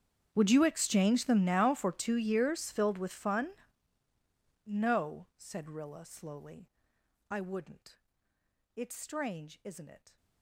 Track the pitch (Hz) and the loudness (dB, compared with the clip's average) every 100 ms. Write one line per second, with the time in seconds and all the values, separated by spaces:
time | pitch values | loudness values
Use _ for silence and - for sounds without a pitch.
0 | _ _ _ - 202 254 311 - - 202 | _ _ _ 2 6 8 6 2 2 4
1 | 196 240 - 220 180 185 233 285 190 - | 4 4 4 4 4 4 2 2 -2 -4
2 | - 233 220 220 262 330 - - 208 185 | -2 -2 0 2 0 -2 -6 0 0 0
3 | 185 - 208 202 311 392 _ _ _ _ | -8 -6 -4 -2 -4 -10 _ _ _ _
4 | _ _ _ _ _ _ - 208 233 226 | _ _ _ _ _ _ -6 -2 2 2
5 | 151 156 180 _ - 185 151 156 147 151 | 0 -8 -18 _ -12 -12 -10 -10 -10 -14
6 | 165 - 160 147 151 160 180 _ _ _ | -16 -14 -14 -14 -16 -20 -20 _ _ _
7 | _ _ _ 208 185 190 - - - _ | _ _ _ -8 -6 -8 -10 -20 -20 _
8 | _ _ _ _ _ _ _ - 240 - | _ _ _ _ _ _ _ -10 -10 -10
9 | - 302 269 165 151 - 214 170 143 139 | -10 -6 -6 -6 -12 -14 -14 -14 -18 -20
10 | _ _ _ _ | _ _ _ _